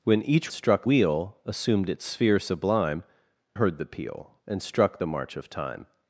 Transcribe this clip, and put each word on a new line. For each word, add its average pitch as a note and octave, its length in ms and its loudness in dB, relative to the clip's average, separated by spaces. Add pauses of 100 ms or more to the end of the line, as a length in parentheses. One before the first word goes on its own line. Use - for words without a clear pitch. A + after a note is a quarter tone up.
When A2 200 4
each D#3 280 2
struck - 340 2
wheel F#2+ 520 2 (100)
Assumed G#2 420 0
its - 160 -6
sphere G#2+ 340 2
sublime, F#2 640 -2 (500)
Heard G2 240 0
the D2+ 80 -8
peal, - 600 -12
And G2 160 -6
struck - 340 0
the F2+ 100 -4
march D2 300 -6
of C#2+ 120 -12
time. C#2 360 -10 (240)